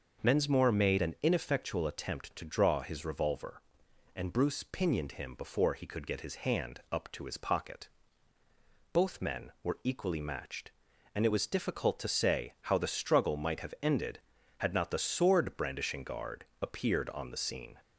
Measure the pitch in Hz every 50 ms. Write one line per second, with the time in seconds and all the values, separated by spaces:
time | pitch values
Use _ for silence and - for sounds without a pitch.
0 | _ _ _ _ - 113 139 151 143 143 139 131 131 123 107 101 101 98 95 95
1 | 90 82 80 _ - 160 180 165 - - 147 127 - - - 92 80 76 - -
2 | - - 82 82 - - _ - 85 78 - - 101 90 76 71 - - 82 76
3 | - 80 73 - 76 76 73 - - - - - _ _ _ _ - _ _ -
4 | _ - _ 92 90 90 85 120 139 147 - - - _ - - 190 175 131 87
5 | 73 69 - - 71 64 64 - - - - 107 92 82 71 - - - - 80
6 | 73 - 73 - - 73 - - - 131 120 90 67 60 - - - _ - -
7 | - - - - - 65 - - - - 92 85 - - - - - - _ _
8 | _ _ _ _ _ _ _ _ _ _ _ _ _ _ _ _ _ _ _ 170
9 | 190 185 - - - - 64 62 - - - _ _ 87 - - _ 127 131 -
10 | - 95 82 78 73 73 69 64 - - - - - - _ _ _ _ _ _
11 | _ _ _ 104 110 110 101 104 - - - 185 - - - - - 110 - -
12 | - - - - - 98 82 65 60 - - _ - - 98 87 87 - - -
13 | - - 160 139 101 82 73 73 73 82 80 - - 82 - - - 151 151 101
14 | 69 58 - - _ _ _ _ _ _ _ _ - 92 87 95 85 - - 82
15 | - - - - 175 180 190 180 127 - - - 73 69 - 139 - - - 71
16 | 65 - 62 57 57 57 57 - - _ _ _ - - - - - 120 92 76
17 | 67 - - 73 67 62 62 - - - - 64 58 57 - - _ _ _